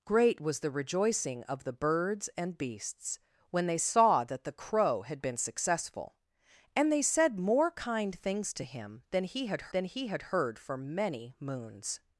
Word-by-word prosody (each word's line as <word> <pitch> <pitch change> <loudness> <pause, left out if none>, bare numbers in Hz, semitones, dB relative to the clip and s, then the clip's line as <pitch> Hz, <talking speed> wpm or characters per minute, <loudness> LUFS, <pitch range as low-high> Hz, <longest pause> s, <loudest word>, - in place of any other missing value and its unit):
Great 230 -3 +5
was 155 -2 -2
the 155 - -1
rejoicing 145 - 0
of 135 +2 -7
the 130 - -5
birds 170 - 0
and 175 0 -5
beasts 120 -9 -5 0.3
when 175 0 +1
they 165 -1 +1
saw 225 - +7
that 130 +2 -8
the - - -5
Crow 215 -1 +1
had 150 -3 -9
been 130 -3 -3
successful, 170 +9 -1 0.6
and 295 +2 +5
they 295 -1 +3
said 320 -5 +5
more 230 - +4
kind 220 - -3
things 195 +2 -2
to - - -6
him 115 -3 -12
than 185 0 +1
he 260 +8 -4
had 205 - -5
than 185 0 0
he 260 +8 -5
had 195 -2 -6
heard 120 -12 +1
for 135 -2 -7
many 135 - -4
moons. 115 -7 -6
175 Hz, 175 wpm, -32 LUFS, 135-210 Hz, 0.6 s, saw